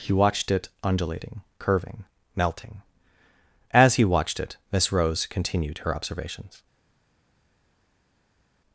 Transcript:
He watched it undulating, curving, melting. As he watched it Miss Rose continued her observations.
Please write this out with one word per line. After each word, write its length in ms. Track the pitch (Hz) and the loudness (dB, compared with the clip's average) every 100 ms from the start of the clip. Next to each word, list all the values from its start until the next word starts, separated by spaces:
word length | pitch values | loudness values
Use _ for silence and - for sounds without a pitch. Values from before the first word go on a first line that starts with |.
He 120 | - | 0
watched 360 | 98 101 - - | 4 4 2 -2
it 180 | 95 - _ | -2 -2 _
undulating, 580 | 98 92 82 82 - 101 - _ | -2 0 -2 -6 -10 -14 -18 _
curving, 460 | - 95 - - - _ _ | 0 0 -2 -16 -18 _ _
melting. 500 | - 87 - - 95 _ _ _ _ _ _ _ _ _ | -2 -2 -2 -16 -20 _ _ _ _ _ _ _ _ _
As 240 | 123 131 | 6 6
he 100 | 123 | 6
watched 340 | 104 85 76 - | 4 2 0 -6
it 200 | - - _ | -8 -10 _
Miss 220 | 95 - | -2 0
Rose 320 | 92 82 80 | 2 2 0
continued 540 | - - 87 90 73 - | -4 -4 -2 -2 -4 -4
her 160 | - | -6
observations. 680 | - - - - - 98 - _ _ _ _ _ _ _ _ _ _ _ _ _ _ _ _ _ _ _ _ _ | -6 -6 -8 -8 -12 -16 -20 _ _ _ _ _ _ _ _ _ _ _ _ _ _ _ _ _ _ _ _ _